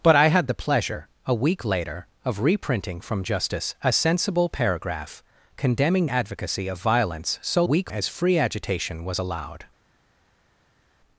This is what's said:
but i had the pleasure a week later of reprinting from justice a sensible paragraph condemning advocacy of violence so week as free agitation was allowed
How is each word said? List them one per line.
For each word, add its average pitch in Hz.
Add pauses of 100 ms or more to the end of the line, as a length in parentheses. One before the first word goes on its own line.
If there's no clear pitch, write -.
but 160
i 151
had 160
the 120
pleasure 107 (180)
a 127
week 147
later 90 (180)
of 107
reprinting 107
from 101
justice -
a 131
sensible 175
paragraph 85 (340)
condemning 147
advocacy 101
of 92
violence 104
so -
week 175
as 107
free 180
agitation 92
was 90
allowed 82 (1500)